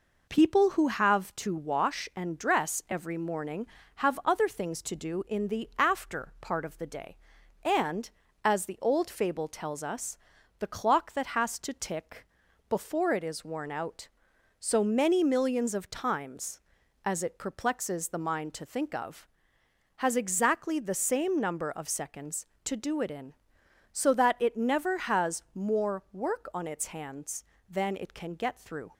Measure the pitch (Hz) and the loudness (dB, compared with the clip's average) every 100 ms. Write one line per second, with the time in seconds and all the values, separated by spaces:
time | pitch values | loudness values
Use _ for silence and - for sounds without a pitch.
0 | _ _ _ - 320 392 392 - 294 214 | _ _ _ 6 6 8 6 6 2 4
1 | 202 202 190 - 214 165 151 143 247 - | 4 4 2 -6 -4 -2 0 2 2 0
2 | - - 175 156 240 359 160 - - 185 | -8 -6 -4 -2 2 2 2 -6 -4 -6
3 | 165 165 165 160 151 165 240 - - - | -4 -4 -2 -2 -4 -6 -8 -14 -20 0
4 | 277 262 - 370 427 - 175 165 - 170 | 0 2 0 2 0 0 -6 -6 -8 -6
5 | 160 170 - 208 208 220 - - 302 392 | -4 -4 -2 -2 -2 -4 -4 0 2 2
6 | - 156 - - - 165 160 - 160 147 | -4 -10 -10 -16 -4 -4 -4 -10 -10 -10
7 | - - _ - _ _ 311 359 156 180 | -12 -20 _ -20 _ _ 0 2 2 -4
8 | 233 _ _ _ 214 202 190 185 226 294 | -8 _ _ _ 0 2 -2 -2 2 2
9 | 339 - 190 165 156 - 156 147 151 233 | 0 -2 -2 -2 -6 -6 -8 -6 -6 -6
10 | - - _ _ _ _ 202 - 220 302 | -8 -12 _ _ _ _ -8 0 4 4
11 | - - 269 233 233 - - 180 - 160 | 2 -6 -2 -2 -2 -4 -8 -8 -6 -6
12 | _ - _ _ _ _ _ 214 - 311 | _ -20 _ _ _ _ _ -4 0 0
13 | 359 220 165 156 160 156 147 147 165 - | 2 2 -2 -6 -8 -8 -6 -4 -6 -8
14 | - _ _ _ _ _ - 226 208 226 | -20 _ _ _ _ _ 2 4 4 4
15 | 302 359 311 254 262 247 240 202 - - | 4 6 6 4 2 2 0 -2 -6 -4
16 | 254 160 135 127 - - _ _ _ _ | -2 -2 -4 -10 -10 -10 _ _ _ _
17 | 196 180 175 _ 190 - 185 - - 175 | -4 -2 -2 _ -10 -2 -2 0 -4 -4
18 | 165 170 160 156 156 - 151 247 294 123 | -4 -4 -2 -2 -4 -10 -8 -6 -4 -4
19 | - - - _ _ _ _ _ _ - | -8 -12 -20 _ _ _ _ _ _ -2
20 | 262 240 196 180 233 320 - 311 196 185 | 0 0 0 2 4 2 -2 -2 -2 -2
21 | - 254 359 349 196 170 160 - 156 - | 2 2 2 2 2 0 -4 -4 -6 -6
22 | 143 143 147 - - _ - 247 277 302 | -6 -10 -8 -10 -10 _ -6 -4 -2 -2
23 | 196 147 135 - _ _ _ _ _ - | -2 -6 -12 -18 _ _ _ _ _ 2
24 | 285 254 247 240 240 220 240 294 359 370 | 4 6 4 4 0 2 2 2 2 -2
25 | - 196 170 165 _ 190 202 214 208 190 | 2 2 2 -2 _ -6 0 2 2 -2
26 | _ 185 269 440 - 180 165 151 - 160 | _ -4 -2 -2 -4 -6 -6 -6 -8 -8
27 | 143 139 147 - _ _ _ 185 196 196 | -8 -10 -10 -12 _ _ _ -2 -2 -2
28 | - - 170 170 233 - - 156 113 | -8 -10 -10 -4 -6 -6 -10 -10 -8